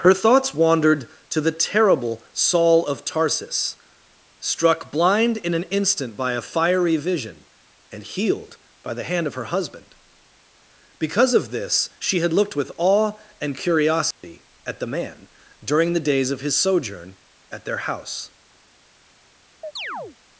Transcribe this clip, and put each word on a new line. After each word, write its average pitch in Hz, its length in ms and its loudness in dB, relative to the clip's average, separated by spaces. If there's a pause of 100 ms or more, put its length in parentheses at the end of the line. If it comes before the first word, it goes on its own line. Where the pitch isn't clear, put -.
Her 180 140 8
thoughts 247 360 4
wandered 156 560 4 (220)
to - 100 -2
the 156 120 2
terrible 160 800 2
Saul 165 560 4
of - 160 -4
Tarsus, - 720 -4 (640)
struck 165 540 0
blind 214 460 2
in 175 140 -2
an 170 180 -2
instant 185 440 -2
by 127 200 -2
a 123 60 -2
fiery 170 540 2
vision, 139 520 -4 (440)
and 104 140 -12
healed 185 520 -2 (240)
by 123 120 -8
the 117 100 -6
hand 165 240 -2
of 131 80 -6
her 117 160 -6
husband. 151 440 -6 (1040)
Because 226 340 2
of 139 180 2
this 107 380 -2 (100)
she 180 220 0
had 165 120 2
looked 202 220 0
with 139 220 -2
awe 202 360 2 (280)
and 143 160 -4
curiosity 156 840 0 (220)
at - 140 -8
the 123 80 -4
man 123 400 -8 (380)
during 160 260 2
the 170 160 0
days 135 240 2
of 131 80 -4
his 135 160 -4
sojourn 101 640 -2 (340)
at 107 140 -14
their 113 140 -4
house. - 520 -8 (2000)